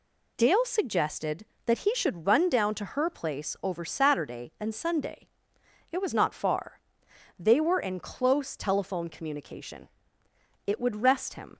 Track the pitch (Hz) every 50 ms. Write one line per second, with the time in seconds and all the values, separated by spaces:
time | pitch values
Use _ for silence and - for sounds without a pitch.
0 | _ _ _ _ _ _ _ - 226 262 349 453 508 - - - 330 226 - 180
1 | 151 156 - - - 151 156 170 214 _ _ _ _ - 233 - - 403 494 -
2 | - 269 190 170 156 185 214 277 359 359 277 233 208 214 214 - 208 175 - 277
3 | 302 349 _ - - 160 143 139 151 - - - - 190 180 165 170 - - -
4 | 269 285 285 190 156 123 123 120 123 - _ _ 208 220 214 - - 330 339 320
5 | - - - - - _ _ _ _ _ _ _ _ _ _ _ _ _ - 381
6 | 392 - 202 226 185 - - - - 190 151 - - - - _ _ _ _ _
7 | _ _ - - - - _ - 170 214 233 294 311 330 359 359 - 185 185 180
8 | - - - - 247 254 269 294 269 - - - - 202 196 202 185 - 190 175
9 | 170 165 - - 165 156 147 147 139 - - - - - - 65 - _ _ _
10 | _ _ _ _ _ _ _ _ _ _ _ _ _ - 208 - 233 247 202 214
11 | 220 254 269 262 - - - 151 92 64 -